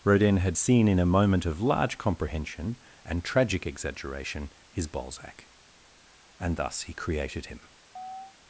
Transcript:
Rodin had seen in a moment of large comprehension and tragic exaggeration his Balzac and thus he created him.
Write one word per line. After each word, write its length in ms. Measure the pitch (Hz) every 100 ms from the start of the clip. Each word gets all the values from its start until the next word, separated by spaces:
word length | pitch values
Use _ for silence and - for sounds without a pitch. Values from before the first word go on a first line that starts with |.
Rodin 340 | 104 101 104 98
had 200 | 92 85
seen 320 | - 123 107
in 120 | 92
a 60 | 90
moment 400 | 92 101 95 85
of 160 | 78
large 360 | 120 147 135 -
comprehension 800 | 110 85 73 78 76 - 87 120 - -
and 200 | - 85
tragic 420 | - 131 120 92 76
exaggeration 880 | 69 71 67 69 67 67 78 73 - _
his 180 | - 80
Balzac 600 | 69 64 - - - - _ _ _ _ _ _ _ _ _
and 160 | 90 80
thus 280 | 67 -
he 100 | -
created 540 | - - 76 71 -
him. 240 | - - - - _ 740 740 762 762 _